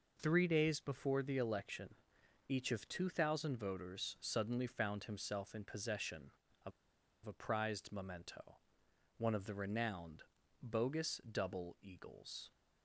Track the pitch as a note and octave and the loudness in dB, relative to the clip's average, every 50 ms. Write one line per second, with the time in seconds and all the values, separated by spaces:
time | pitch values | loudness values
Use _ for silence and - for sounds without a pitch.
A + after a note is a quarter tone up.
0 | _ _ _ - - D#3 D#3+ F3 F3+ E3+ E3 D#3 D#3 D#3+ D3+ - _ - C3 - | _ _ _ -2 2 6 6 6 6 8 6 6 6 6 4 2 _ -4 -4 0
1 | - C#3 C3+ C3+ C3 C#3 C3+ C3+ B2 A2+ G#2+ G2 G2 - - - G2 - - - | 2 2 4 4 4 2 2 4 4 4 2 0 0 -4 -8 -8 -8 -10 -12 -18
2 | _ _ _ - - - _ _ _ - C3+ B2+ C3 - B2 G#2+ - _ - - | _ _ _ -20 -20 -20 _ _ _ 0 0 2 2 2 0 0 -2 _ -2 -2
3 | F#3 F#3 - - D#3+ D3+ D#3 D3 - D3+ C3 A2+ A2 G2 F#2+ F#2 F2+ F2+ F#2 G2 | -2 0 2 2 2 2 2 2 0 0 0 0 0 -2 -2 -2 -4 -6 -6 -6
4 | - - - - - - - A#2 G#2+ A2 A#2+ B2 B2+ A#2+ - - A2 G2+ G#2 G2+ | -6 -6 -6 -8 -6 0 2 2 2 4 2 0 0 -2 0 0 0 0 0 -2
5 | - - G#2+ G2 - - G#2+ G2+ G2 - - A2 G2+ - - G#2+ G2 A#2 G#2+ G2+ | -4 -6 -6 -6 -2 -2 -2 -2 -2 -4 -6 -8 -8 -6 -6 -4 -2 -2 -2 -2
6 | - - F2 D#2+ C#2 C2+ - _ _ _ _ _ _ G2 - _ _ _ _ _ | -2 -6 -6 -8 -12 -16 -20 _ _ _ _ _ _ -12 -12 _ _ _ _ _
7 | _ _ _ _ - A2 G2+ _ - - A2+ G#2+ A2 A2 G#2+ G2 - - G#2 G2+ | _ _ _ _ -10 -10 -10 _ -2 0 2 2 2 0 -2 -4 -6 -6 -6 -6
8 | F#2+ F#2+ F2+ F2 F2 - - - - - - - _ _ _ _ _ _ _ _ | -6 -6 -8 -8 -10 -12 -12 -12 -14 -14 -20 -20 _ _ _ _ _ _ _ _
9 | _ _ _ - A2+ A2+ A2 G#2 G2 G#2+ G2+ G2+ G2 G2 G#2 A2+ A#2 A2+ G2 F2 | _ _ _ 0 2 2 2 2 0 -2 -2 -2 -2 0 0 0 0 0 0 -4
10 | E2+ E2 D#2 D#2 - _ _ _ _ _ _ _ - A#2 A2 A2 A#2+ C3 D3 D#3+ | -8 -10 -12 -14 -18 _ _ _ _ _ _ _ -8 0 2 2 2 4 2 0
11 | D#3+ - - - - A2+ G#2 A#2 F#2+ F#2 F#2 F#2 F2+ F2 - _ - G2+ F#2 - | -2 -2 -4 -6 -8 -4 0 0 0 0 0 -4 -4 -6 -8 _ -12 -14 -12 -10
12 | - - - G1+ - - - - - - _ _ _ _ _ _ | -12 -12 -12 -12 -12 -12 -10 -10 -12 -14 _ _ _ _ _ _